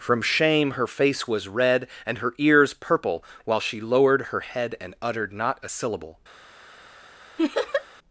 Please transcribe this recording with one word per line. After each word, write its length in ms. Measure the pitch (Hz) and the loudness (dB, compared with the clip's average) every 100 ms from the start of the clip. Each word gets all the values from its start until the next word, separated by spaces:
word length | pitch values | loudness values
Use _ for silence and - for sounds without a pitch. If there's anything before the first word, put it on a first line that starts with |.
From 220 | - 120 | 0 0
shame, 480 | - - 156 156 143 | 2 2 2 4 2
her 160 | 131 117 | -2 -4
face 400 | - 143 131 - | 2 0 2 -4
was 200 | 107 95 | -4 -4
red 400 | 104 127 127 123 - - | 0 2 2 -2 -10 -8
and 100 | 117 | -4
her 160 | 117 - | -4 2
ears 340 | 147 147 139 | 6 6 6
purple, 500 | - - 165 104 82 - - | 0 -2 0 0 -4 -8 -14
while 140 | - 110 | -2 -2
she 200 | - 110 | -2 -6
lowered 540 | 110 123 135 135 120 | 0 4 6 4 0
her 60 | 101 | -6
head 360 | - 127 120 - | -6 -6 -6 -6
and 140 | 92 - | -14 -8
uttered 320 | 117 113 104 | -6 -4 -6
not 280 | 101 117 - | -4 -4 -4
a 80 | 113 | -10
syllable. 520 | - 127 98 80 80 - - - - - - - - - - - - 320 - - 571 - - _ | -6 -4 -6 -8 -18 -20 -20 -20 -20 -20 -20 -20 -20 -20 -20 -18 -2 0 0 -2 -4 -4 -20 _